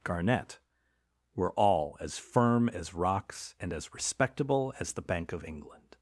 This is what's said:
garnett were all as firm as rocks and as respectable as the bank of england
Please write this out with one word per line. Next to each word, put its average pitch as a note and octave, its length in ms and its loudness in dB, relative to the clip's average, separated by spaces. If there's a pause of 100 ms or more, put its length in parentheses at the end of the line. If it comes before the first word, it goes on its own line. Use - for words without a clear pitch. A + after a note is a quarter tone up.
garnett F2 560 0 (760)
were F2+ 160 2
all E2+ 480 4
as D#2 180 -8
firm A#2+ 520 4
as E2+ 240 -6
rocks F2+ 640 -2
and F2+ 140 -4
as - 200 -8
respectable C3+ 840 0
as - 140 -6
the F2+ 100 -6
bank E2+ 300 -4
of D#2+ 120 -8
england D2+ 580 -16